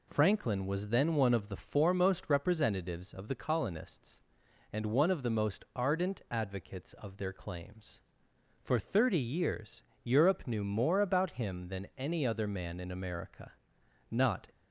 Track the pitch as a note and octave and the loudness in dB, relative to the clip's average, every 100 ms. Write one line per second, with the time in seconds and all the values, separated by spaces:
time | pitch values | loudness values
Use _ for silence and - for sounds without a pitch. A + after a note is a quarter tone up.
0 | _ - D#3+ G#3+ A#2+ G2 F#2+ G2 G#2 A#2 | _ 4 4 4 0 0 0 -2 2 2
1 | D#3 D#3 B2+ A#2+ G2+ G2 - C#3+ D#3+ F#3 | 4 4 4 4 0 -10 -2 2 2 4
2 | F3+ F3+ - C#3+ - E3 C3 G2 F2 E2+ | 2 2 2 2 2 2 2 2 -2 -4
3 | F2+ G2 G#2 C3+ - E3 A#2 D#2+ - - | -6 -10 -6 -6 -2 0 0 -4 -8 -14
4 | - - _ _ _ _ _ G#2+ G#2+ A2+ | -16 -18 _ _ _ _ _ -4 0 2
5 | E3+ E3+ B2 A2+ G#2+ - - - B2+ D#3+ | 2 2 0 0 0 -2 -10 -4 -2 0
6 | F3+ G3 - A#2 G#2 G2 - F#2 - - | -2 -4 -6 -4 -4 -6 -8 -10 -10 -12
7 | G2 G2 F#2+ F#2+ - F2 F2+ G#2+ - - | -12 -6 -6 -6 -8 -8 -10 -14 -14 -14
8 | _ _ _ _ _ _ - B2 - G3+ | _ _ _ _ _ _ -2 -2 2 2
9 | B3 F3+ A#2 D#3 D3 F2 - - _ _ | 4 2 0 0 0 -2 -8 -16 _ _
10 | A#2 C3 F3 F#3 - A2 G2+ G#2 C#3 G3 | 2 6 6 2 -2 -2 0 0 2 2
11 | G3 F#3 F#3+ - G#2+ F2+ F2+ F#2+ G2+ - | 2 0 0 -2 -2 -2 -4 -6 -6 -6
12 | C#3 E3+ B2+ G#2+ G#2 G2 F2 F2 F2+ F#2 | -4 0 0 0 -2 -2 -2 -4 -4 -4
13 | F#2 F2 F2+ - - - _ _ _ _ | -4 -4 -6 -12 -16 -16 _ _ _ _
14 | _ A#2 B2+ F#2+ - _ _ | _ 0 0 0 -10 _ _